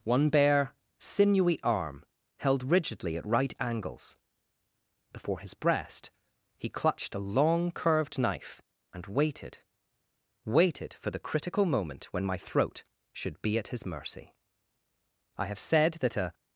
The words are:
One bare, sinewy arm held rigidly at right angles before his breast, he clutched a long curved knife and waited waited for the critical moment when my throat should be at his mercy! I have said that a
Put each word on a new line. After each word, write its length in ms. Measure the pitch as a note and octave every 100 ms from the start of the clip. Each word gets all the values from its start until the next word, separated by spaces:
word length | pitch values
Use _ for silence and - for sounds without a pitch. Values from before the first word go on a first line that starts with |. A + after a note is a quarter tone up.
One 260 | A2 B2+ D3
bare, 440 | D3 C#3+ C#3+ C3+ _ _ _
sinewy 640 | - - G3+ G3 F3 E3
arm 440 | A#2+ G#2 D#2+ C#2+ - _ _ _
held 320 | C#3 C3+ B2+
rigidly 480 | F3+ D#3+ G#2 F2+ D#2+
at 80 |
right 280 | G#2 A#2 C#3 -
angles 580 | B2 A#2 E2+ A#1+ - - _ _ _ _ _ _ _ _ _
before 280 | - - F2+
his 120 | F#2+
breast, 560 | - D#3+ C3 - - - _ _ _ _ _
he 120 | A#2
clutched 440 | - D#3 - -
a 60 | G2+
long 500 | G2 A2 D#3 E3+ F3
curved 460 | - E3+ D#3 D3+ -
knife 440 | A#2 E2 - - _ _ _
and 120 | F#2
waited 540 | F2+ A2 D#3 - C2+ - _ _ _ _ _ _ _ _
waited 520 | A2 B2+ F#3 - D2+
for 160 | - G#2+
the 80 | -
critical 460 | - - - G#3+
moment 400 | F#3+ B2+ E2 C#2
when 200 | - F#2
my 120 | F#2+ F#2+
throat 460 | - C#3 F#2+ - - _ _
should 260 | - F#2 D#2
be 160 | G#2+ G#2+
at 80 | -
his 180 | A#2+
mercy! 480 | F#2+ D2+ - - - _ _ _ _ _ _ _ _ _ _ -
I 80 |
have 140 | F#2+ G2+
said 340 | - D#3 D#3+ -
that 180 | B2 A2
a 160 | F2 - _